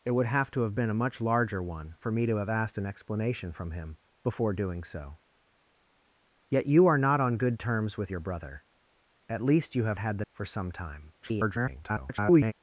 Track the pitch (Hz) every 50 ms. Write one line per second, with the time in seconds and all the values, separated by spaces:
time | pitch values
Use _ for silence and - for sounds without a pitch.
0 | _ 120 123 123 127 117 131 139 135 - - 131 117 107 104 117 120 110 107 110
1 | 120 131 - - 113 113 117 120 117 107 101 92 90 90 82 80 78 78 82 -
2 | - 117 110 117 117 117 110 104 101 104 110 110 110 107 - 107 98 98 98 -
3 | - - 107 110 110 120 120 - - 87 78 - 92 85 80 87 80 80 78 _
4 | _ _ _ _ _ 123 - - 117 107 98 90 101 92 87 87 82 - - 78
5 | 71 69 73 - _ _ _ _ _ _ _ _ _ _ _ _ _ _ _ _
6 | _ _ _ _ _ _ _ _ _ _ 131 135 - 139 143 165 185 175 151 139
7 | 135 139 143 143 135 123 120 107 127 123 117 - - 117 117 110 107 104 - -
8 | 101 - 95 87 80 95 90 85 80 69 69 76 _ _ _ _ _ _ _ _
9 | _ _ _ _ _ - 113 98 113 135 147 165 151 - - 127 110 110 107 95
10 | 104 113 104 98 107 _ _ - 104 - - 110 92 90 87 - 90 78 73 73
11 | 76 78 _ _ - - 113 104 110 107 - 120 123 131 - - - - 214 214
12 | - - 240 - 202 - 175 156 131 110 - _